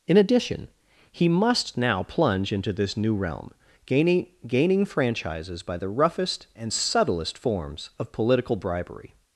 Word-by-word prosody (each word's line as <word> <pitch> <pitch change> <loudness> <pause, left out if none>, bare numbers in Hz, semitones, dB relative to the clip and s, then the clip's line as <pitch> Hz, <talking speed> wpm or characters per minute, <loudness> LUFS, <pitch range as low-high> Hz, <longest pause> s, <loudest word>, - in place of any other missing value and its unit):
In - - +6
addition 245 +4 +3 0.4
he 175 -1 +2
must 220 - +2
now 125 -1 +2
plunge 95 0 0
into 105 0 -2
this 100 +2 -2
new 110 +1 +1
realm, 95 -2 -5 0.3
gaining 175 +7 +3 0.2
gaining 170 +11 +3
franchises 95 - -3
by 90 -2 -7
the 95 +2 -6
roughest 165 - 0
and 110 -1 -7
subtlest 80 -2 +1
forms - - -5
of - - -7
political 125 +2 +1
bribery. 85 -1 -7
120 Hz, 140 wpm, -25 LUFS, -, 0.4 s, In